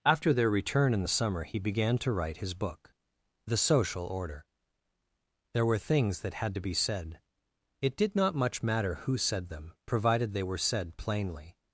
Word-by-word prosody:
After 155 +1 +5
their 120 -3 +4
return 120 +5 +3
in 95 - 0
the 90 - -3
summer 95 -5 +1
he 110 - -5
began 110 +4 +1
to 125 +1 0
write 80 -5 -3
his 95 -2 -5
book, 90 - -7 0.5
The - - -1
Social 90 - +3
Order. 90 -5 -7 1.1
There 115 -1 +2
were 115 -2 +3
things 115 -7 +1
that - - -6
had 110 -4 -3
to 100 - -5
be 90 -1 -4
said; 85 -7 -1 0.6
it 135 -1 0
did 210 -1 +1
not 190 -3 +3
much 125 -3 0
matter 110 -5 0
who 130 +8 -2
said 95 -7 0
them 80 +1 -12
provided 115 -1 +2
they 100 -2 -2
were 95 -1 -4
said 90 -6 -1
plainly. 90 -7 -5
105 Hz, 185 wpm, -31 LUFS, 90-120 Hz, 1.1 s, After